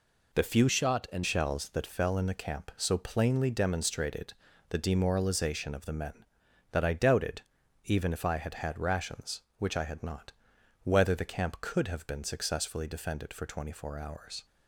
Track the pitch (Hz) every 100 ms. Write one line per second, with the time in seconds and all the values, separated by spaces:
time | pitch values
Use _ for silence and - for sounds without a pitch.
0 | _ _ _ - - 113 127 - 135 127
1 | - 92 87 90 73 71 - 82 - -
2 | 90 95 92 92 - 73 - - - 90
3 | - 113 117 131 131 113 95 85 - -
4 | 73 - - - - _ _ 85 95 92
5 | 90 92 95 92 80 76 - 71 - 78
6 | 76 - _ _ _ _ _ 87 85 85
7 | 127 117 - - _ _ _ _ - 101
8 | 87 82 90 80 92 - 80 80 82 92
9 | - - - - _ _ 98 - 78 76
10 | 87 76 - _ _ _ _ _ - 98
11 | 92 87 87 - 87 - - - 120 85
12 | - 71 71 - - 76 - 87 80 78
13 | - 76 76 - 78 - 76 - 73 73
14 | 76 73 - - - _